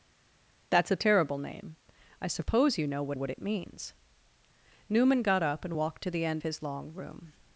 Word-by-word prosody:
That's - - +4
a - - +1
terrible 170 -10 +4
name; 155 +2 -10 0.4
I 185 - -3
suppose 230 - +2
you 155 -2 -1
know 140 0 -3
what 145 0 -4
what 135 -1 -4
it 130 - -8
means." 200 -3 -5 1.0
Newman 250 +4 +4
got 190 -4 +3
up 150 +3 -1
and 170 -2 -5
walked 155 +3 -3
to 185 - -3
the 170 -1 -2
end 155 0 -2
his 155 -1 -5
long 145 +1 -7
room. 170 -3 -13
165 Hz, 185 wpm, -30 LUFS, 150-195 Hz, 1.0 s, That's